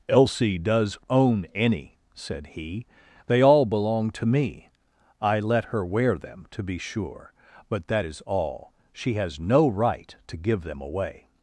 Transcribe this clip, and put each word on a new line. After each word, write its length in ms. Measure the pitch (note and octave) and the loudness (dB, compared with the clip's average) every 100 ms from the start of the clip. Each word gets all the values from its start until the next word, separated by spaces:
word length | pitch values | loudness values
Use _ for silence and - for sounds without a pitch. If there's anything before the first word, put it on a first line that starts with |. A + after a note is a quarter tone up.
| - | 4
"Elsie 480 | A#2+ C3+ - A2+ F2+ | 6 6 4 0 2
does 400 | F2 A2+ G#2+ - - | 0 2 0 -4 0
own 360 | C3 C3 A2 E2 | 4 4 2 -2
any," 440 | G2 A#2 F#2 C2+ _ _ | 0 0 0 -4 _ _
said 320 | - - D2 D2 | -18 -10 -10 -10
he; 380 | - D#2+ G2+ - _ - - - | -12 -8 -10 -12 _ -20 -20 0
"they 140 | B2 | 6
all 240 | C3+ D3 | 8 6
belong 460 | A#2+ G#2+ G#2+ A2+ A2 | 4 0 0 0 -2
to 140 | - | -2
me. 440 | A#2 C3+ A#2+ - - _ _ _ _ _ | 0 2 0 -6 -20 _ _ _ _ _
I 180 | G#2 G#2+ | 0 0
let 260 | G#2+ A#2 | 2 -2
her 200 | - A2+ | 0 -6
wear 320 | F2 G#2 B2+ F2+ | -2 0 0 -2
them, 300 | - - E2+ | -6 -16 -14
to 120 | - | -10
be 140 | F#2+ F2 | -6 -6
sure, 560 | - A2 E2+ - - _ - - - | -6 -6 -6 -10 -20 _ -20 -20 -8
but 180 | G#2+ - | -8 -2
that 180 | A2 | -2
is 180 | E2+ D#2 | -2 -8
all; 520 | - F#2+ D#2 B1+ - _ _ | -4 -2 -2 -6 -16 _ _
she 220 | - C3+ | -6 -4
has 240 | G#2 F#2 D2+ | -2 -4 -4
no 280 | F2 C3+ D3+ | 0 2 2
right 480 | G2 A2+ D#2 - - - | 2 -2 -2 -12 -20 -16
to 100 | E2 | -6
give 240 | F#2+ G#2+ | -2 -2
them 200 | D#2+ C#2+ | -4 -10
away." 480 | C#2 F2+ F2 - _ _ | -6 -4 -4 -8 _ _